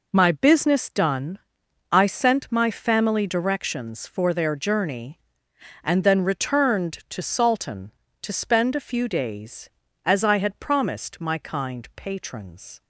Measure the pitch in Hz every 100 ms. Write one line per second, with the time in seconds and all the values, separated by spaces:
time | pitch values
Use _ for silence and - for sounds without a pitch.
0 | _ 196 180 165 277 320 294 285 - -
1 | 160 135 143 196 _ _ _ _ _ 180
2 | 202 - 254 269 - 233 233 - - 226
3 | 220 220 196 180 180 196 - 139 113 110
4 | - - 180 170 156 147 196 214 180 123
5 | 120 - _ _ _ _ - - - 180
6 | 190 196 185 190 - 285 269 208 170 -
7 | _ - - - 240 220 - 101 101 _
8 | _ _ - - - 226 240 277 - 240
9 | 247 165 123 104 110 - - _ _ _
10 | 160 190 214 208 202 - - 285 214 110
11 | - - 165 160 - 151 131 123 117 -
12 | 196 196 - 117 95 82 - -